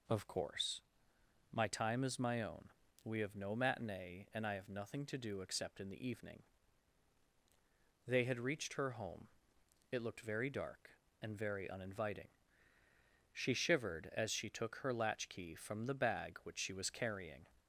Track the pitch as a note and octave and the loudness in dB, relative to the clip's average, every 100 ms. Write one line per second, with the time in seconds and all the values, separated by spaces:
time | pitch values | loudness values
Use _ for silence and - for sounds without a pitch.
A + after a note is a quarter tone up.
0 | - A2 - F#2 D2 - - - _ _ | 4 2 2 -2 -2 -2 -2 -4 _ _
1 | _ _ _ _ _ A2+ A2 - A2 A#2+ | _ _ _ _ _ 2 2 4 4 4
2 | C3 B2 B2 A#2+ G2 D#2+ - - - - | 2 2 2 4 0 -4 -14 -20 -20 -10
3 | A2+ A2 G2+ G2+ G2 A2+ B2+ - A2+ F#2+ | -2 0 0 0 0 4 4 4 -2 -4
4 | F2+ F2 G2+ A2+ A2 G2+ F#2+ G2 G2+ C#3+ | -6 -10 -6 -2 0 -2 -4 -6 -4 -4
5 | C#3+ C#3 A2+ G2 F#2 - F2 - G2 F#2+ | -4 -4 -2 -2 -2 -2 -2 -4 -8 -4
6 | B2+ A2+ E2+ D#2+ - _ _ _ _ _ | -4 -4 -8 -14 -18 _ _ _ _ _
7 | _ _ _ _ _ _ _ _ _ _ | _ _ _ _ _ _ _ _ _ _
8 | - B2+ B2 A#2+ B2 C#3 - - C3+ A2+ | 4 4 6 2 0 -2 -4 -2 -2 -2
9 | F#2+ D#2+ - - _ _ _ _ _ B2+ | -6 -6 -14 -20 _ _ _ _ _ 0
10 | A2+ - A2 G#2+ C3+ A#2 D#2 - - - | 0 -4 -2 0 0 0 -2 -6 -18 -20
11 | _ _ A2+ G#2 G#2+ G2 F#2+ F#2+ F#2+ F#2+ | _ _ -6 0 0 0 -2 -4 -6 0
12 | G#2+ G2 - _ _ - - - - - | 0 0 -8 _ _ -20 -20 -20 -20 -20
13 | - - _ - - A#2 - E3 G#2+ D#2+ | -20 -20 _ -2 2 2 6 6 4 -4
14 | - - A2 - G#2+ - A2+ - C3+ A#2 | -4 0 2 0 -2 -2 -4 0 0 2
15 | G#2+ G#2+ - - E2+ D#2 - G#2+ A#2+ C#3 | 2 2 -4 -6 -8 -8 -6 -2 0 4
16 | B2 F2 E2+ - - - - F#2+ F#2 - | 4 2 -2 -6 -10 -4 -4 -2 -2 0
17 | A#2+ G2+ E2+ C2+ F2 - | 0 0 -6 -10 -16 -20